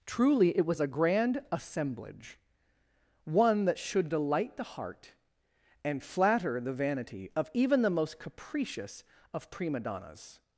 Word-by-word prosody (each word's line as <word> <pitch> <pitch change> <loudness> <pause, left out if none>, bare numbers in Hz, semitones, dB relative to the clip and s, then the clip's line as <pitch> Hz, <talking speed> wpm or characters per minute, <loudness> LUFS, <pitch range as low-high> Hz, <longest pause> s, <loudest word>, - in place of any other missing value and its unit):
Truly, 240 -8 +4
it - - +4
was 165 -1 -1
a 145 - +2
grand 195 - +2
assemblage, 140 -8 -6 0.8
one 210 +5 +4
that 175 - +1
should 190 -6 -1
delight 150 -2 -1
the - - -5
heart - - -11 0.7
and 145 -2 -3
flatter 190 - +2
the 130 +2 -5
vanity 125 -8 -4
of 155 0 -1
even 265 +2 +4
the 215 - +4
most 155 -3 -2
capricious 285 -4 -7 0.3
of - - -8
prima - - -4
donnas. - - -10
165 Hz, 135 wpm, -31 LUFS, 145-215 Hz, 0.8 s, Truly